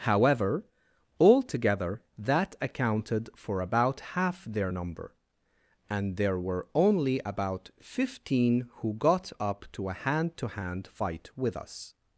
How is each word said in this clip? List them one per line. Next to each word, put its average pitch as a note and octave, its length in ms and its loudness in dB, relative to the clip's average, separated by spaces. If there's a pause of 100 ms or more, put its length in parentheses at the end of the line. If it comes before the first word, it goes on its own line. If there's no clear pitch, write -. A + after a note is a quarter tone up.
However, A#2 640 2 (540)
altogether, A#2 800 4 (160)
that C#3 420 0
accounted A2+ 760 -2
for F#2+ 260 -4
about A#2 380 2 (160)
half F3+ 300 -2
their G#2 260 -2
number, F2 440 -6 (760)
and G2+ 260 -2
there F#2+ 240 2
were F2+ 340 -4
only D3+ 520 2
about G2 460 -4 (100)
fifteen A#2+ 960 0
who A2 180 -4
got E3 480 0
up G2+ 320 -4
to F#2+ 160 -6
a F#2 40 -6
hand D#3 440 -2
to B2 100 -6
hand F#2 400 -8
fight F2 480 -6
with B2+ 220 -4
us. - 380 -14 (220)